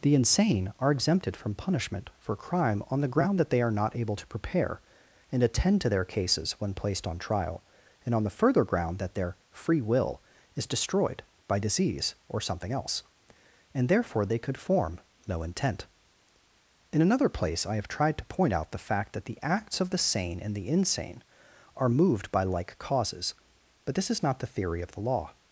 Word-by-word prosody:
The 145 +1 +6
insane 120 - +5
are 135 +2 +4
exempted 155 +7 +2
from 105 - -5
punishment 100 -1 -3
for - - -5
crime 115 - 0
on 135 +2 0
the 145 - +1
ground 170 +8 +2
that 160 - +2
they 125 - +4
are 120 -1 +2
not 105 +1 0
able 115 -3 -2
to 105 - -8
prepare - - -3 0.5
and 125 -2 +2
attend 185 - +3
to 125 - +2
their 95 -3 +1
cases 90 0 +1
when 100 -2 -5
placed 95 -2 -3
on 85 - -5
trial - - -3 0.4
and 120 - +1
on 110 - +2
the 105 - 0
further 235 - +5
ground 85 0 -2
that 95 -2 -6
their 90 -2 -4 0.2
"free 165 -3 +1
will" 120 +4 0 0.3
is - - -1
destroyed - - 0 0.2
by 100 - +1
disease 105 -1 +1
or - - -3
"something - - -4
else," - - -1 0.7
and 125 -2 0
therefore 190 - +3
they 115 +3 0
could 130 +3 -5
form 180 - 0 0.3
no 85 -3 -4
intent. 85 +2 -3 1.1
In 155 - +5
another 245 - +5
place 85 - -1
I 105 - -3
have 105 -1 -5
tried 150 0 +1
to - - -12
point - - +3
out - - -2
the - - -6
fact - - -3
that - - -8
the - - -9
acts 190 +6 0
of 185 - 0
the 185 - -1
sane 90 - +2
and 105 +2 -6
the 100 - -7
insane 185 +3 +1 0.5
are 130 -2 +2
moved 120 - +3
by 95 - +2
like 90 -2 -4
causes, - - -1 0.5
but - - -5
this 190 +5 +2
is 225 - 0
not 135 -4 +1
the 125 - -8
theory 85 -4 -3
of 85 - -10
the - - -13
law. - - -2
115 Hz, 200 wpm, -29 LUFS, 100-160 Hz, 1.1 s, The